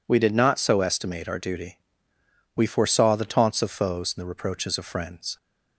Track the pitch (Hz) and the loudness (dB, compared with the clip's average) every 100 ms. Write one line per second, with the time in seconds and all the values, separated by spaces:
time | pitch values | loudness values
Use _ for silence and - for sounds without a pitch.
0 | - 120 110 110 131 135 - 104 92 - | 2 4 4 4 4 2 2 2 2 -2
1 | 95 87 82 90 92 87 90 - _ _ | -4 -6 -6 -6 -6 -6 -8 -14 _ _
2 | _ _ _ _ _ - 110 - 107 - | _ _ _ _ _ 0 0 2 2 4
3 | 113 107 107 - 110 - 107 - 98 87 | 4 2 0 2 2 2 -4 -2 -4 -2
4 | 90 - 90 87 98 90 98 92 - 90 | -6 -8 -10 -6 -6 -6 -6 -6 -6 -8
5 | 82 87 - - _ _ _ | -8 -10 -12 -14 _ _ _